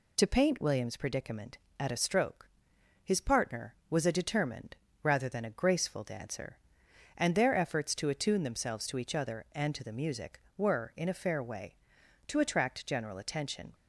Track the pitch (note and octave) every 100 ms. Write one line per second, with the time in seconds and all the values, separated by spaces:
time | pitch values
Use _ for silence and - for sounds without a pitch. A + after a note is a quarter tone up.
0 | _ - G3 A#3+ D4 - D3+ C3+ A#2+ -
1 | C#3 C3 - A2 G#2 - _ - C#3 A#2+
2 | - F#3+ C#3+ - - _ _ _ _ _
3 | - F#3+ - C4+ - A#2+ A2+ _ _ E3
4 | E3+ E3+ F3+ A3+ C#3+ - - - _ _
5 | D3+ C#3 C3 B2 A2+ G#2+ F3+ F3 - -
6 | G#2 G2+ F2 - - - _ _ _ -
7 | - - F3 F3 B3 G#3+ E3+ D#3 - -
8 | D3 C#3 - G#3 C#3 A2+ B2 A2 - C3
9 | A#2+ D#3+ B2+ A2+ - D3 D3 C#3+ A#2 A2
10 | D#3 A#2 E2+ - _ - G#3 C3+ A2+ -
11 | E3+ F3+ F#3+ D3+ A#2+ G#2 F#2+ _ _ _
12 | _ _ - D4 D4 F3+ C3 - - C3+
13 | A2 F#2+ - D#3 C#3+ - - -